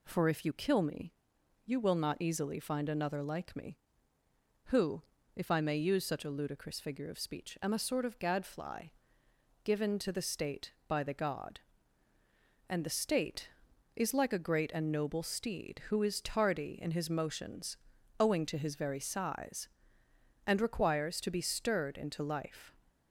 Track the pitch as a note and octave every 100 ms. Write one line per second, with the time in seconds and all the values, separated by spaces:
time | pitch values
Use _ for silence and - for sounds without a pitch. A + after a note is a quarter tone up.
0 | - - D#3+ D3+ E3 - - C4 D#3 -
1 | E3+ _ _ _ _ _ - B3+ G#3 E3+
2 | D3+ - E3+ D#3+ C#3+ D#3 - D3 D3 D3+
3 | D3 D3 C#3+ D#3+ - - - - _ _
4 | _ _ _ _ _ _ - B3+ D#3+ D#3
5 | _ _ _ - F3 E3 D#3 D3+ E3 F#3+
6 | - D#3 D3+ C#3+ C#3+ C#3+ - - D#3 C#3+
7 | D#3 - - D3+ - - G3 A3 - B3+
8 | B3 A3+ F3 F#3+ F#3+ - C#2+ A1 D#3+ _
9 | _ _ _ _ _ _ - G#3 G#3+ G3+
10 | G3 F#3 - - D3+ - - _ _ D3+
11 | C#3+ C#3 D3+ B2+ G1+ - _ _ _ _
12 | _ _ _ _ _ _ - F3+ D3+ -
13 | - D4 D#3 - - - - _ _ -
14 | A3+ C4 C4 G3 D#3+ D#3+ D#3 E3+ D#3 D3+
15 | D3 D#3+ D#3+ - A#3+ F3+ - - - G#3+
16 | G#3 G3+ - A3 G#3 D#3+ D3 - E3+ E3
17 | D#3+ E3 D#3+ - - - - - - -
18 | - - A3 F3+ D#3+ D#3 D3+ C#3+ C#3+ C#3
19 | - G3 F3+ - - - - _ - _
20 | _ - _ _ - G3+ A3+ - F#3 D3+
21 | D3+ - - F3 - - - G#3 C#3 -
22 | D3 - D3 D3 - - - - _ _
23 | _